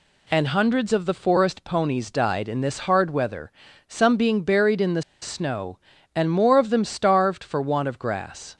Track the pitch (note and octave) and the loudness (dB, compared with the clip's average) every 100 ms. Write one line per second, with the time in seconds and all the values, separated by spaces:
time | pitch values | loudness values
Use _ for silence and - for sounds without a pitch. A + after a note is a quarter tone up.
0 | _ _ _ D#3+ C#3+ E3+ A3+ B3+ A3 G#3+ | _ _ _ 0 0 0 2 0 0 -2
1 | F3 F3+ F#3 F3+ F#3+ - - F3 D#3 B2+ | -2 -2 2 2 2 -2 -4 -2 0 -2
2 | A2 C#3 A2+ F#2+ G#2+ A#2+ C3+ - - F#3 | -4 -2 0 0 -4 -4 -4 -4 0 2
3 | F3+ D3 A#2+ G2 D2+ _ - - _ - | 2 0 -2 -6 -14 _ -20 -20 _ 2
4 | A3+ A3+ A3+ G#3+ F3 G3 G#3+ G#3+ F#3+ E3 | 2 4 2 0 2 2 2 2 0 -2
5 | - _ - - D#3+ A2+ F#2 F#2 _ _ | -6 _ -14 -6 -6 -4 -8 -12 _ _
6 | _ E3 D#3+ F3 A3+ C4+ A3 A#3 G3+ - | _ -2 0 2 4 4 4 -2 -2 0
7 | G3+ F#3+ F#3+ F3+ - D3 C#3 C#3+ C#3 B2 | 2 4 2 -4 -6 -4 -2 -2 -2 -4
8 | A#2+ G2 F2 - - | -6 -6 -8 -16 -18